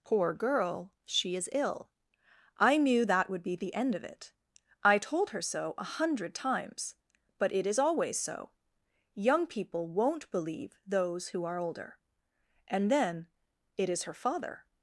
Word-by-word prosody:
Poor 205 -6 +2
girl, 200 -7 -1
she 180 -2 +1
is 185 -1 -3
ill; 280 +1 -2 0.7
I 265 +4 +7
knew 250 -5 +5
that 185 -2 +3
would 185 -2 -5
be 180 -1 -3
the 185 +1 -6
end 245 +3 0
of - - -7
it, - - -14 0.5
I 205 0 +9
told 320 - -1
her - - -6
so - - -3
a - - -6
hundred 300 - -2
times; 265 -3 -3 0.4
but 195 -2 +2
it 190 0 0
is 205 - +1
always 335 - +2
so. - - -4 0.6
Young 265 +11 +3
people 175 - -5
won't 245 - 0
believe 165 -6 -5
those 180 -2 -1
who 185 -3 -4
are 175 +1 -4
older; 170 -3 -7 0.7
and 195 +2 0
then, 175 - +2 0.5
it 190 -2 0
is 175 0 0
her 165 - -9
Father. 245 - -4
200 Hz, 160 wpm, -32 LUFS, 180-265 Hz, 0.7 s, I